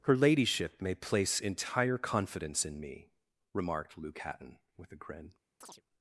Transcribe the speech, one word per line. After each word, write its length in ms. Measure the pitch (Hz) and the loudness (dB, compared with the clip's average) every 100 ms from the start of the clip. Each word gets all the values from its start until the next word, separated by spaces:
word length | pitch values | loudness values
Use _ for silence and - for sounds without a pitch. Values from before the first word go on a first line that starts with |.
"Her 140 | - | 4
ladyship 640 | 131 143 151 113 - 85 - | 6 8 6 4 2 -4 -2
may 140 | 95 | -4
place 440 | 92 - 104 98 - | -4 0 2 2 0
entire 600 | 107 92 - - 123 123 | -2 -4 -2 0 2 0
confidence 640 | - 110 101 90 80 73 | 0 0 0 -6 -6 -4
in 160 | 80 73 | -4 -6
me," 320 | 73 - - _ _ _ _ | -10 -12 -18 _ _ _ _
remarked 460 | 101 90 78 76 - | -4 -2 -2 -4 -10
Luke 220 | 76 - | -12 -8
Hatton, 420 | 80 - 64 - _ - | -10 -10 -14 -20 _ -20
with 140 | 87 | -18
a 40 | |
grin. 360 | 78 - 78 78 _ _ _ - - _ _ | -16 -14 -14 -14 _ _ _ -20 -20 _ _